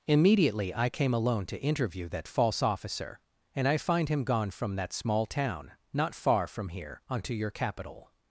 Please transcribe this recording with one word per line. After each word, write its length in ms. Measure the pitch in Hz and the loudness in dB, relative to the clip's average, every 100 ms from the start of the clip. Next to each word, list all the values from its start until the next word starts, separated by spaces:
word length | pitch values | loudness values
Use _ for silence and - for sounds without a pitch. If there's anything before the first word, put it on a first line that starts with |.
| - | 6
Immediately 640 | 151 175 214 143 104 95 | 6 8 6 4 2 -2
I 160 | 110 123 | 0 -2
came 240 | - 135 | 2 2
alone 320 | 117 117 113 95 | 2 2 0 -2
to 140 | - | -4
interview 480 | 143 147 113 87 85 | -2 0 -2 -2 -6
that 180 | 82 - | -6 -4
false 340 | - 117 - | 2 2 2
officer 560 | 120 98 - - - - _ _ _ | 0 0 -6 -8 -8 -12 _ _ _
and 120 | 139 131 | -2 0
I 100 | 151 | 0
find 320 | - 170 151 | 0 0 0
him 140 | 147 | -2
gone 280 | 123 117 104 | 0 0 0
from 240 | - 110 | -4 -4
that 180 | 98 92 | -4 -4
small 320 | - 117 107 | -4 0 0
town 460 | 110 143 135 85 65 - _ | 0 -2 -2 -4 -10 -20 _
not 220 | 139 160 | -2 -2
far 320 | - 139 110 87 | 0 2 2 0
from 220 | - 95 | -6 -8
here 320 | 90 76 65 - | -8 -10 -14 -6
onto 240 | 123 - | -6 -4
your 180 | 113 107 | -4 -4
Capital. 600 | - 117 - 95 107 - _ _ | -2 -4 -4 -10 -12 -20 _ _